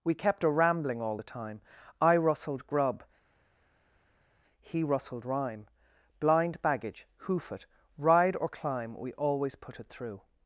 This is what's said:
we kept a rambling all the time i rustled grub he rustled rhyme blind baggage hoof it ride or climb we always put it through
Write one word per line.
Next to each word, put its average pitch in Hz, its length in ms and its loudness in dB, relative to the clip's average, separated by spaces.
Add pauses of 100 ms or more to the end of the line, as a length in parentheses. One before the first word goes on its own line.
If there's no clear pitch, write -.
we 165 120 2
kept - 280 0
a 165 60 6
rambling 151 520 2
all 110 160 -2
the 107 80 -8
time 107 380 -10 (400)
i 165 140 8
rustled 156 520 0
grub 139 360 0 (1600)
he - 220 -4
rustled 131 420 -2
rhyme 123 440 -4 (500)
blind 165 440 2
baggage 123 440 -2 (100)
hoof - 360 -4
it 95 140 -12 (300)
ride 170 400 4
or 151 120 -2
climb 120 500 -6
we 127 140 -8
always 143 420 -2
put - 240 -14
it - 80 -14
through 107 360 -10 (240)